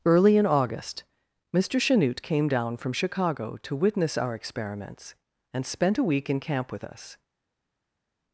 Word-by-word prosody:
Early 180 +5 +7
in 210 -1 +5
August 130 - -1 0.5
Mister 185 +8 +1
Chanute 235 - +3
came 150 -2 +1
down 120 -4 -1
from 130 - -5
Chicago 165 - -2
to 145 - -7
witness 185 -1 +1
our 125 - -2
experiments, 105 -3 -9 0.4
and 130 +1 -3
spent 180 - 0
a - - +4
week 140 - 0
in 140 -2 0
camp 135 -4 -4
with 105 0 -9
us. - - -14
145 Hz, 150 wpm, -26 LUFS, 125-185 Hz, 0.5 s, Early